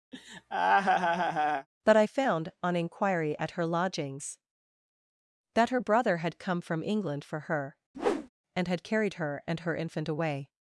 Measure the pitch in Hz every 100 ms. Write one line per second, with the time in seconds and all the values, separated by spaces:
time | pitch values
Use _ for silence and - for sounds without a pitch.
0 | _ 254 - 196 _ 196 185 196 196 180
1 | 175 175 165 156 151 143 - _ - 214
2 | 214 - 269 170 160 _ 180 180 170 -
3 | 196 175 156 147 160 - 165 170 185 180
4 | 143 139 - - _ _ _ _ _ _
5 | _ _ _ _ _ - 240 254 214 214
6 | 240 170 165 - - 175 - 165 175 214
7 | 185 143 - 156 - 156 139 _ _ 277
8 | - - - _ _ - 175 180 - 220
9 | 208 - 151 143 - 165 165 151 165 -
10 | 156 156 160 139 139 _